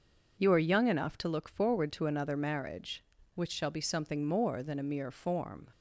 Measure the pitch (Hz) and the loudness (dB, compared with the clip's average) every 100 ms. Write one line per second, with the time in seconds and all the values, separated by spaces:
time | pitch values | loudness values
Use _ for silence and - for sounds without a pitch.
0 | _ - _ - 196 170 160 196 240 160 | _ -20 _ 2 6 6 6 4 4 2
1 | - - 170 156 - - 214 226 151 - | 0 -4 -2 -2 -4 0 2 2 0 0
2 | 156 147 143 143 147 147 123 85 - - | -2 0 -2 -2 -2 -2 -4 -8 -10 -12
3 | _ _ - - 170 - 151 156 - 165 | _ _ -14 -6 -4 -2 -4 -2 -2 -2
4 | 151 147 147 185 233 113 147 143 143 143 | -2 -2 0 2 0 -2 -4 -4 -2 -4
5 | 135 - 175 175 - 92 - - | -6 -6 -2 -2 -4 -10 -16 -20